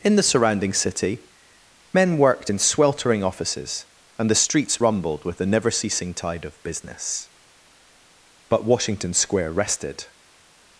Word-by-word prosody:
In 205 0 +4
the 200 - +5
surrounding 105 - +3
city, - - -1 0.7
men 185 -3 +4
worked 135 -6 +3
in 105 - -1
sweltering 125 +1 +3
offices 95 -1 -4 0.3
and 110 -1 0
the - - +3
streets 140 +4 +3
rumbled 95 -10 -1
with 85 -1 -7
the 90 - -2
never 110 +3 +1
ceasing 95 -6 -2
tide 85 -2 -7
of - - -15
business - - -7 1.2
but - - +1
Washington 110 -6 0
Square 90 -3 +1
rested. - - -3
110 Hz, 135 wpm, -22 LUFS, 95-125 Hz, 1.2 s, the